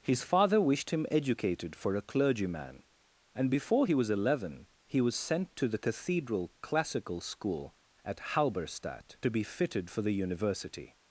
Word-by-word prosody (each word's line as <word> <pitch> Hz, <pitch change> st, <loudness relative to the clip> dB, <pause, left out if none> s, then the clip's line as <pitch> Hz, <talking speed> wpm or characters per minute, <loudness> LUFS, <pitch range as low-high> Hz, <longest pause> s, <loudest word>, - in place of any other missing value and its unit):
His 130 Hz, -2 st, +2 dB
father 205 Hz, +4 st, +6 dB
wished 140 Hz, -7 st, +3 dB
him 160 Hz, -1 st, 0 dB
educated 115 Hz, -, 0 dB
for 100 Hz, -, -1 dB
a 100 Hz, -, -1 dB
clergyman, 95 Hz, -, -1 dB, 0.5 s
and 130 Hz, 0 st, +1 dB
before 225 Hz, -, +4 dB
he -, -, +4 dB
was 125 Hz, -4 st, +2 dB
eleven 100 Hz, -, 0 dB, 0.2 s
he 135 Hz, -, +1 dB
was 120 Hz, -1 st, +2 dB
sent 170 Hz, +3 st, 0 dB
to 135 Hz, -, +1 dB
the 110 Hz, -2 st, -2 dB
cathedral 115 Hz, -, -2 dB
classical 150 Hz, -, -1 dB
school 70 Hz, -1 st, -5 dB, 0.3 s
at -, -, -7 dB
Halberstadt -, -, -2 dB
to 125 Hz, -, +2 dB
be 110 Hz, -2 st, 0 dB
fitted 105 Hz, -, -3 dB
for 110 Hz, -, -3 dB
the 105 Hz, 0 st, +1 dB
university. 95 Hz, +1 st, -3 dB
120 Hz, 155 wpm, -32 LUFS, 95-145 Hz, 0.5 s, father